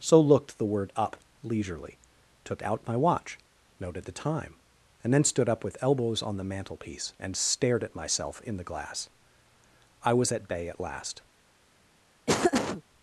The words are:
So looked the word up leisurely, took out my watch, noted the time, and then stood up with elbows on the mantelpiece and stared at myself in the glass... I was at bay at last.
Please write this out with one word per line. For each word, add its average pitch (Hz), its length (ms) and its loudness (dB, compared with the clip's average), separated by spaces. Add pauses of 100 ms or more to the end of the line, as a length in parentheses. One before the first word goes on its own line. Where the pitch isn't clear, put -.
So 160 160 10
looked 143 380 6
the 113 80 -2
word 101 300 -2
up 107 220 0 (260)
leisurely, 101 560 -6 (440)
took - 200 -8
out - 240 -2
my 117 100 -2
watch, 156 400 0 (420)
noted 90 260 -8
the - 60 -10
time, - 440 -6 (480)
and 117 100 2
then 147 100 6
stood 127 240 2
up 113 160 0
with 101 160 -6
elbows 117 440 0
on 107 140 -4
the 95 60 -6
mantelpiece 95 760 -10
and 95 180 -8
stared 120 460 0
at - 120 -10
myself 78 460 -4
in 104 160 -6
the 90 60 -8
glass... - 460 -8 (920)
I 120 100 4
was 123 180 4
at 107 160 -6
bay 85 200 -6
at 85 120 -12
last. 73 420 -8 (1800)